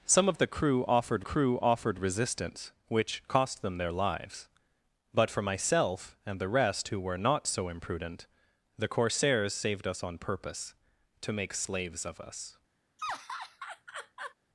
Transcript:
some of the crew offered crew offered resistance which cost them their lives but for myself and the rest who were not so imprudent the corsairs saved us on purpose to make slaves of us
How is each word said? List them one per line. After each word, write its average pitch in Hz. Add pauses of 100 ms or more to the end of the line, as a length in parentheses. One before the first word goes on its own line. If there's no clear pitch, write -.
some 185
of 180
the 123
crew 135
offered 117
crew 127
offered 117
resistance 95 (160)
which -
cost -
them 92
their 87
lives 95 (680)
but 113
for 113
myself 98 (100)
and 98
the 95
rest 113
who 101
were 90
not 127
so 90
imprudent 85 (500)
the 110
corsairs 117
saved 101
us 92
on 87
purpose - (480)
to 113
make 98
slaves 90
of 85
us - (2000)